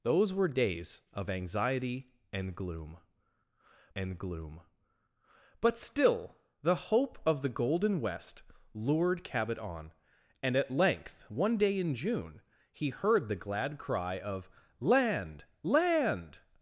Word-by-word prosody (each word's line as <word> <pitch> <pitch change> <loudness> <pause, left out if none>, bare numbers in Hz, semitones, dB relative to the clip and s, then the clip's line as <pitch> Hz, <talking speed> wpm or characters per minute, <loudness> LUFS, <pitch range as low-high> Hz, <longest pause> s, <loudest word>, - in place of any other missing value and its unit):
Those 190 +3 +4
were 190 -1 +3
days 100 - -1
of 100 -2 -6
anxiety 125 +7 -2 0.2
and 95 -2 -4
gloom 80 -4 -8 1.0
and 95 -2 -5
gloom. 80 -3 -8 1.0
But 230 +1 +4
still 470 - +3 0.3
the 180 - +5
hope 235 +8 +1
of 155 -3 +3
the 140 - 0
golden 170 - +1
west 100 -6 -5 0.3
lured 160 +11 +1
Cabot 115 -5 -2
on, 85 -7 -9 0.5
and 130 -1 +1
at 135 -1 +2
length 130 - +1
one 200 - +1
day 200 -2 +3
in 165 -6 0
June 145 - -3 0.3
he 150 - -3
heard 195 - +2
the 105 - 0
glad 105 +10 -4
cry 90 +1 -2
of 95 -2 -7 0.3
"Land! 205 - +3 0.2
Land!" 265 - +2
130 Hz, 125 wpm, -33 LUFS, -, 1.0 s, the